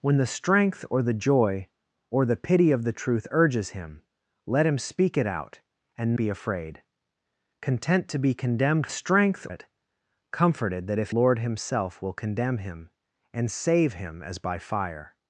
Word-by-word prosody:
When 140 0 +3
the 135 - +3
strength 195 - +2
or 125 - +1
the 120 -1 +1
joy 105 -4 +2 0.4
or 130 +3 +2
the 120 -1 +2
pity 175 +5 +4
of 130 -4 +1
the 115 -1 -1
truth 115 -1 -2
urges 135 - +3
him, 80 -6 -13 0.4
let 140 +7 +3
him 155 -3 +2
speak 185 +8 0
it 140 -7 +2
out 85 -8 -7 0.3
and 115 0 -1
be 115 -3 -1
afraid 95 -7 -6 0.8
content 140 +9 0
to 145 - -3
be 135 -1 +2
condemned 135 +5 +1
strength 195 +1 +2
it; - - -13 0.7
comforted 110 - 0
that 105 0 -2
if 110 - -2
Lord 120 +1 +3
himself 110 -5 -3
will 95 0 -5
condemn 120 +4 -3
him, 85 -4 -12 0.4
and 120 -1 -2
save 165 - +2
him 85 -2 -11
'as 90 0 -9
by 90 -2 -5
fire.' 90 -8 -6
120 Hz, 165 wpm, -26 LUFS, 95-140 Hz, 0.8 s, pity